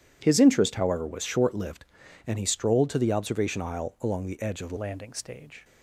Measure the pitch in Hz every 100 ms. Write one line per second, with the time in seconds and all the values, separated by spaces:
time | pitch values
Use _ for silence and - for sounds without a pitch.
0 | _ _ 156 156 277 - 98 - 92 85
1 | 80 80 - - 123 82 78 - - _
2 | - - - 107 98 - 110 117 143 135
3 | 117 104 101 107 101 98 87 85 85 _
4 | 113 92 92 92 107 95 87 92 104 95
5 | 104 - - - 151 - _ _